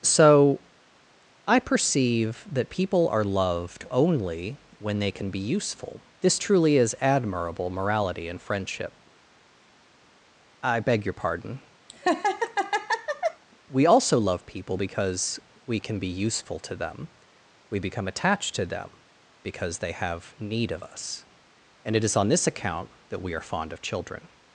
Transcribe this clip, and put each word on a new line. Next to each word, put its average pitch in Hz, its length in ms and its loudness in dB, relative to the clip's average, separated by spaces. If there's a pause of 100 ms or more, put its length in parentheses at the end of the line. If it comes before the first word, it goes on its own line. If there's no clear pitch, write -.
"So, 143 600 8 (840)
I 220 120 6
perceive 117 920 0
that 127 180 -2
people 185 400 0
are 107 140 2
loved 92 680 0
only 117 680 0 (220)
when 104 200 -2
they 101 120 2
can 98 180 -6
be 95 100 -6
useful. - 640 -6 (200)
This 185 180 2
truly 160 380 4
is 120 220 4
admirable 92 720 0
morality 95 580 0
and 87 140 -8
friendship!" - 540 -6 (1700)
"I 120 160 2
beg 110 260 0
your 95 80 -2
pardon; 87 460 -6 (2000)
we 135 180 4
also 180 320 6
love 95 260 0
people 92 320 -8
because 95 640 -2 (280)
we 117 120 -2
can 104 220 -4
be 95 80 -4
useful 92 520 -4
to - 160 -10
them; 82 340 -8 (580)
we 104 100 -4
become 95 300 -4
attached - 480 -2
to 101 80 -2
them 90 280 -8 (500)
because 90 380 -6
they 85 120 -4
have 85 480 -6
need 110 320 -4
of 82 100 -8
us, - 460 -14 (580)
and 113 120 -2
it 110 80 4
is 107 120 0
on 104 140 4
this 175 160 2
account - 460 -4 (180)
that 90 120 -8
we 90 120 -6
are 80 80 -6
fond 78 320 -6
of 78 100 -12
children. - 460 -8 (280)